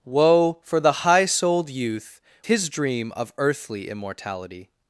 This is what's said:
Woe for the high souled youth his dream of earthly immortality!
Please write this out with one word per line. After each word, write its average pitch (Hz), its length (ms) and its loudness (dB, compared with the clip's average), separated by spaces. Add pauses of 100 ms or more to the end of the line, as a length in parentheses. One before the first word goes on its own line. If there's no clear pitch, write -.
Woe 165 580 4
for - 160 -2
the 147 120 4
high 175 340 4
souled 175 440 0
youth 120 520 -6 (260)
his 208 220 0
dream 123 440 -4
of 117 260 -8
earthly 139 500 -2
immortality! 95 800 -10 (180)